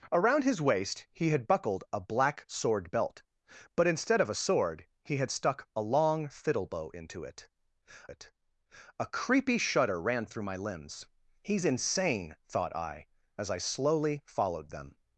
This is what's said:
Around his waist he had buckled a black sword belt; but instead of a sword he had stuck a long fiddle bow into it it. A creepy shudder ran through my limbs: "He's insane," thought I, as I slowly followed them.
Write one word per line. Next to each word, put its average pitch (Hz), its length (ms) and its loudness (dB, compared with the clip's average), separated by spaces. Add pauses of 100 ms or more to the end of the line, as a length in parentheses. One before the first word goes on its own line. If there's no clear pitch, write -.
(100)
Around 233 340 4
his 254 140 2
waist 113 520 2
he 165 180 0
had 143 160 2
buckled 110 380 2 (100)
a 104 80 -2
black 127 460 0
sword 104 420 -2
belt; - 320 -2 (540)
but 175 100 4
instead 175 340 2
of 113 120 4
a 98 40 -2
sword 92 520 0 (160)
he 147 140 -2
had 135 120 -2
stuck - 460 -2
a 110 80 0
long 156 440 2
fiddle 127 380 -2
bow 80 240 -6
into 82 340 -10
it - 240 -14 (580)
it. - 240 -18 (680)
A - 80 -2
creepy 254 500 2
shudder 110 420 2
ran 110 280 0
through 110 160 -8
my 95 140 -4
limbs: 92 500 -8 (360)
"He's 202 220 0
insane," 123 720 0 (140)
thought 90 260 -2
I, 78 320 -6 (300)
as 104 120 -4
I 92 100 -2
slowly 147 680 0
followed 85 460 -2
them. 71 260 -14 (200)